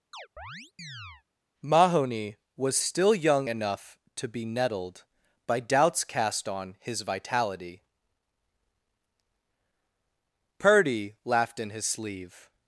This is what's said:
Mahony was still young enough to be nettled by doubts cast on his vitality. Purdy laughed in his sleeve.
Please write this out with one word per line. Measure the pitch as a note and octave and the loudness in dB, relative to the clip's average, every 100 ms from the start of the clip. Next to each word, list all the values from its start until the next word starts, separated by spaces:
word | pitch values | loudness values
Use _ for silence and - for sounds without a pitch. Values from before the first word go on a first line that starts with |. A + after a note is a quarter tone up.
| _ - - - G#5+ - - - - B2 F#2+ D#2+ _ _ _ _ | _ -20 -18 -16 -16 -16 -18 -18 -16 -14 -16 -18 _ _ _ _
Mahony | C#3 D#3 F3+ E3+ C3 A2+ G#2+ G#2+ _ | 2 6 6 4 2 -2 -6 -10 _
was | - C3+ B2+ | -4 -2 0
still | - - G3 | -2 2 4
young | A3 D3+ C#3+ C3 | 4 4 2 0
enough | A2+ G#2 G2 - - _ - | -4 -4 -4 -10 -20 _ -10
to | A#2+ | -8
be | A#2 | -8
nettled | A2+ A#2 B2+ G2+ F2+ - _ _ _ _ - | -6 -2 -2 -2 -8 -12 _ _ _ _ -4
by | A#2+ | -4
doubts | A#2+ C3+ E3 - | 2 4 4 2
cast | - C#3 G#2+ - - | -4 -2 -2 -2 -6
on | G2 F#2+ F#2+ | -8 -8 -12
his | - A2 | -10 -8
vitality. | G#2 G2 - B2 A2 F#2 F2 F2 _ _ _ _ _ _ _ _ _ _ _ _ _ _ _ _ _ _ _ _ _ _ _ _ _ _ _ _ | -4 -6 -2 -2 0 -4 -12 -14 _ _ _ _ _ _ _ _ _ _ _ _ _ _ _ _ _ _ _ _ _ _ _ _ _ _ _ _
Purdy | G3 G#3 D#3+ A2+ G2+ - | 6 6 6 0 -4 -10
laughed | A#2+ A#2 A#2 - | 0 2 2 -4
in | G#2+ | -8
his | G#2+ - | -6 -6
sleeve. | - G#2+ F#2+ F2+ - - _ | -6 -6 -8 -12 -18 -20 _